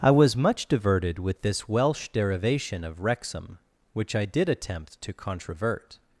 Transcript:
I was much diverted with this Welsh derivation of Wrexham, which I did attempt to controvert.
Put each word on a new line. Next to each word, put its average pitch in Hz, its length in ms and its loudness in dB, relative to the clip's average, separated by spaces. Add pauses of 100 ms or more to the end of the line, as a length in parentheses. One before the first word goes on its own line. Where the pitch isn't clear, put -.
I 131 60 8
was 143 260 8
much 156 320 0
diverted 95 520 2
with 92 240 -4
this - 260 -4
Welsh 127 400 0
derivation 101 760 -2
of 82 180 -10
Wrexham, 92 580 -4 (340)
which 110 220 -4
I 104 100 2
did 160 240 0
attempt 85 520 -6
to - 120 -10
controvert. 95 880 -6 (200)